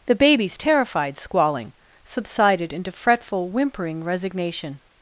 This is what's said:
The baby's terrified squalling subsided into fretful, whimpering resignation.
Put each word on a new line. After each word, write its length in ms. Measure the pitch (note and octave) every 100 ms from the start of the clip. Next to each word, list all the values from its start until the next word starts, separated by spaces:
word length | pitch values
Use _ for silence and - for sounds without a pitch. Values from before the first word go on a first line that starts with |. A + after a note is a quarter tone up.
| -
The 80 |
baby's 420 | A#3+ C#4+ C#4+ G3 -
terrified 600 | D4+ D4 B3 E3+ C#3+ C3+
squalling 560 | - F#3 D3+ C#3 A2 - _ _
subsided 680 | - - G#3 - G3+ F#3 E3+
into 180 | D3 F#3
fretful, 600 | - - A#3+ - G3 F3+
whimpering 560 | A3 C#4 - E3+ D#3+
resignation. 760 | E3 F3+ F#3+ F#3 F3 E3+ D#3 C#3 _ _